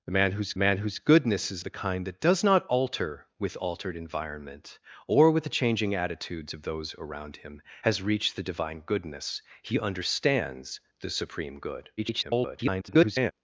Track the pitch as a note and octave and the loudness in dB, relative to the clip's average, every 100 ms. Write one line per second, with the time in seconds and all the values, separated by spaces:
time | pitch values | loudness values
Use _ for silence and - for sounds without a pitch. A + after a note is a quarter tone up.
0 | - G2 G2 G2+ G2+ F#2+ G2 F#2+ G#2+ - | 2 4 4 2 -4 2 2 2 -2 -2
1 | - D#3+ B2 G2 - F2+ F#2 - G2 F#2 | 6 6 6 0 -2 -8 -10 -6 -4 -2
2 | F#2 F2+ D#3+ F#3 G#3 F#3+ - B2+ C3 - | -4 0 2 4 6 4 4 0 0 -2
3 | E2 D2 _ _ G2+ - F#2 E2+ F#2+ E2+ | -4 -6 _ _ -4 -2 -4 -4 -6 -8
4 | E2 D#2+ D#2 D2+ C#2+ D2 - - - - | -6 -6 -6 -8 -12 -16 -18 -20 -20 -18
5 | - A2+ D#3+ D#3 D3 - B2 A2+ G#2 G2 | 2 6 8 6 0 0 2 2 0 0
6 | F2 E2 - E2+ D2+ D#2+ D#2+ D#2+ D#2 - | -2 -4 -6 -8 -8 -8 -6 -6 -6 -10
7 | D#2 D2 D2+ - D#2 D2 - - A2+ G2+ | -10 -10 -10 -14 -16 -16 -18 0 0 2
8 | G2 G#2+ - - F#2 E2+ D#2+ D#2+ D#2 G#2 | 0 0 0 -4 -6 -4 -4 -6 -4 -4
9 | D#2+ D2 - - _ - - A2+ G#2 F#2 | -4 -10 -10 -10 _ -20 -4 -2 -2 -4
10 | F2+ - D3 C3+ D2 C2 C2 - _ _ | -4 0 2 2 -2 -8 -12 -16 _ _
11 | F2+ - E2+ - D2 C#2+ D2+ B1+ - - | -8 -6 -6 -6 -8 -8 -8 -8 -10 -6
12 | G#2+ A2 - A#2+ B2 - A2+ F#2+ - D#3 | -4 -4 0 0 0 -2 -2 -2 2 4
13 | F3 B2 A#2 _ | 4 2 -2 _